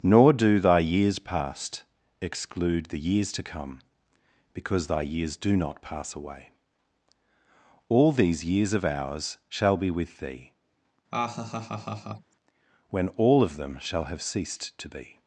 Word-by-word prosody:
Nor 115 - +10
do 110 -5 +5
thy 90 -2 +6
years 95 +4 +2
past 70 -1 -6 0.4
exclude 85 -2 -3
the 80 - -7
years 95 +6 0
to - - -5
come 70 -5 -11 0.7
because 90 -5 -3
thy 75 -1 -1
years 80 +1 -4
do 100 +3 +1
not 85 -6 -2
pass - - -9
away. 70 -2 -13 1.4
All 140 +7 +6
these 85 - +2
years 100 +5 +1
of 105 -3 0
ours 70 0 -3
shall 100 -1 +2
be 95 -1 -1
with 85 -1 -5
thee, 65 -1 -12 2.4
when 95 -1 -1
all 125 +6 +5
of 80 -10 0
them 70 -3 -9
shall - - -3
have - - -9
ceased - - -5
to - - -12
be. - - -16
85 Hz, 140 wpm, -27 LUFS, 75-100 Hz, 2.4 s, Nor